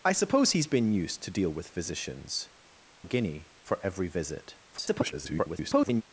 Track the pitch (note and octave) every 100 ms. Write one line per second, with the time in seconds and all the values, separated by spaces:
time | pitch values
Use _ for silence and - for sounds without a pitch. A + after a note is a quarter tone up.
0 | F#3 G3 G3 C4+ C4+ F#3 D3 B2+ A2 G#2
1 | D#2+ - - F#2+ F2+ D#2 - - E2 D2+
2 | - C2+ C#2 - - - - - - -
3 | - B2 G#2 D2+ - - - - G2 F#2
4 | F2+ F2 D2+ D2+ - - - - - -
5 | - - - D3+ - E2 D#2 C#4 C#4 A#3
6 | -